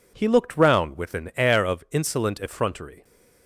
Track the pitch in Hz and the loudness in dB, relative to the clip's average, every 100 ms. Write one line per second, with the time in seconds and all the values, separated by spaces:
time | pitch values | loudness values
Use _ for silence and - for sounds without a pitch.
0 | _ - 214 233 - 151 156 113 80 69 | _ -4 2 2 2 2 4 4 0 -6
1 | 85 87 82 - 123 113 92 87 - 151 | -8 -8 -10 -2 2 2 2 -4 -4 -6
2 | 156 135 107 101 95 - 107 87 82 - | -4 -2 -4 -4 -10 -4 -4 -4 -16 -20
3 | _ _ _ _ | _ _ _ _